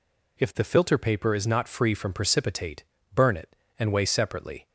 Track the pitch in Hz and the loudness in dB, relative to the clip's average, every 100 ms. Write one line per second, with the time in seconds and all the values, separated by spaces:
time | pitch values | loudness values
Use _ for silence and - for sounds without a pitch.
0 | _ _ _ _ 131 - 104 165 180 139 | _ _ _ _ -4 -2 2 2 4 0
1 | 117 104 113 104 107 113 - - 117 104 | 2 0 0 0 0 -2 -2 0 0 0
2 | 101 - 104 - 110 - 87 73 _ _ | -4 -4 0 0 -2 -4 -8 -10 _ _
3 | _ - 131 85 - _ _ _ 110 101 | _ 2 2 2 -10 _ _ _ 0 2
4 | 98 - 107 87 82 73 _ | 2 0 -2 -4 -10 -14 _